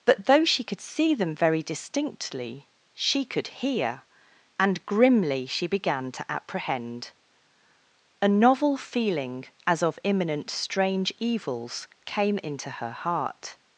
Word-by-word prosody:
But 195 Hz, -, +5 dB
though 285 Hz, +6 st, +7 dB
she 270 Hz, -5 st, +4 dB
could 200 Hz, -2 st, -8 dB
see 315 Hz, 0 st, +1 dB
them 175 Hz, -, -2 dB
very 160 Hz, 0 st, +3 dB
distinctly 145 Hz, -, -6 dB, 0.3 s
she 280 Hz, -1 st, +2 dB
could -, -, -3 dB
hear, 265 Hz, +1 st, -3 dB, 0.6 s
and 190 Hz, -2 st, +2 dB
grimly 205 Hz, -, +4 dB
she 175 Hz, +7 st, -2 dB
began 140 Hz, -9 st, -1 dB
to -, -, -9 dB
apprehend. 120 Hz, -1 st, -5 dB, 1.1 s
A 200 Hz, -, +5 dB
novel 260 Hz, +8 st, +5 dB
feeling 145 Hz, -, -3 dB, 0.2 s
as 175 Hz, -2 st, +3 dB
of 165 Hz, -2 st, +1 dB
imminent 180 Hz, -7 st, -1 dB
strange 190 Hz, -1 st, 0 dB
evils 205 Hz, -, -4 dB, 0.2 s
came 205 Hz, -1 st, 0 dB
into 145 Hz, -5 st, -7 dB
her 120 Hz, -3 st, -7 dB
heart. 170 Hz, +6 st, -4 dB
190 Hz, 125 wpm, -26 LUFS, 140-225 Hz, 1.1 s, though